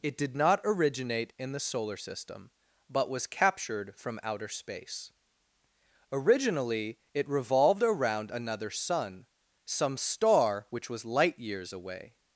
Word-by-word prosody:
It 145 -3 -3
did 140 -2 -3
not 160 +7 +5
originate 130 - 0
in 130 +1 -7
the 140 - -5
solar 105 -5 -2
system, - - -10 0.4
but - - 0
was 130 -2 -2
captured 150 - +1
from 115 -1 -8
outer 110 -1 -5
space. - - -8 1.0
Originally 135 - +2
it 145 0 -1
revolved 140 - +4
around 110 - +1
another 110 -2 -5
sun, 100 - -2 0.4
some 135 -3 0
star 105 - +4
which 120 +1 -8
was 115 -2 -7
light 140 +8 +3
years 100 -6 -7
away. 95 0 -12
125 Hz, 130 wpm, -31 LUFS, 110-145 Hz, 1.0 s, not